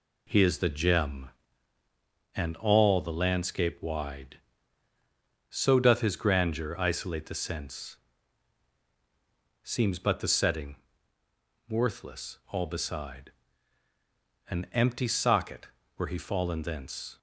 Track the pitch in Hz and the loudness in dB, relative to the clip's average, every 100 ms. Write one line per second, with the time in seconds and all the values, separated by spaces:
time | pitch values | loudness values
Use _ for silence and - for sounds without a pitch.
0 | _ _ _ 104 92 87 87 71 85 87 | _ _ _ 4 4 4 -2 2 4 4
1 | 71 67 65 _ _ _ _ _ _ _ | 2 -6 -12 _ _ _ _ _ _ _
2 | _ _ _ - 85 82 107 107 107 92 | _ _ _ -4 -4 -2 4 6 6 4
3 | 82 80 90 92 87 - 85 - 82 78 | 0 0 0 0 -2 -2 -2 -2 -6 -4
4 | 73 69 67 - _ _ _ _ _ _ | -4 -8 -14 -20 _ _ _ _ _ _
5 | _ _ _ _ _ - - 131 123 113 | _ _ _ _ _ -2 4 6 6 6
6 | 110 - 104 92 87 82 78 85 90 85 | 2 0 2 4 2 0 -6 -2 -2 -2
7 | 92 80 - 80 - 80 69 - - - | -4 -6 -6 -10 -6 -8 -8 -14 -16 -18
8 | _ _ _ _ _ _ _ _ _ _ | _ _ _ _ _ _ _ _ _ _
9 | _ _ _ _ _ _ - - 107 87 | _ _ _ _ _ _ -8 0 0 0
10 | 104 92 90 - 95 80 71 73 _ _ | -2 -2 -2 0 0 0 -8 -16 _ _
11 | _ _ _ _ _ _ _ 110 120 - | _ _ _ _ _ _ _ 0 0 -2
12 | 71 65 - - _ 95 85 82 - 82 | -14 -14 -14 -16 _ -4 -4 -4 -6 -6
13 | 71 67 67 _ _ _ _ _ _ _ | -8 -12 -20 _ _ _ _ _ _ _
14 | _ _ _ _ - 90 - 117 123 117 | _ _ _ _ -6 -6 -4 0 0 0
15 | 123 - 123 104 - 64 - _ _ - | -4 0 2 2 0 -14 -18 _ _ -6
16 | 82 87 - 98 90 82 78 78 67 - | -4 -4 -4 -2 -2 -2 -4 -8 -10 -12
17 | - - | -14 -16